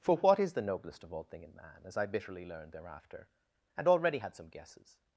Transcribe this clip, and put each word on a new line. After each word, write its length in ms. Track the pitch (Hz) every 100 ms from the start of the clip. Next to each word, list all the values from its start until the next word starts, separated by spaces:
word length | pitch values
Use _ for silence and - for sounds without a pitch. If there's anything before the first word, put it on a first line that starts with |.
For 160 | - 165
what 220 | 190 196
is 140 | 190
the 100 | -
noblest 400 | 101 92 82 -
of 100 | 82
all 80 | 80
thing 220 | 82 85
in 120 | 82
man 260 | 87 80 78
as 100 | 92
I 120 | 101 101
bitterly 360 | 104 101 92
learned 300 | 87 80 78
thereafter, 560 | 80 85 76 _ - - _ _ _ _ -
and 100 | 160
already 320 | 175 170 143
had 200 | 95 -
some 120 | 82
guesses? 500 | 78 - - _ _ _